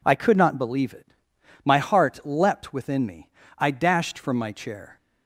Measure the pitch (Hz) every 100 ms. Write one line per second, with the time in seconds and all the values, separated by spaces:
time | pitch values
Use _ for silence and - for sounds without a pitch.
0 | - 139 - 196 165 131 120 131 131 -
1 | _ _ _ _ _ - 139 139 - 190
2 | 143 - 151 147 196 - - 139 - 139
3 | 117 82 - _ - - 147 127 170 175
4 | 160 - - 123 110 104 - 104 87 -
5 | _ _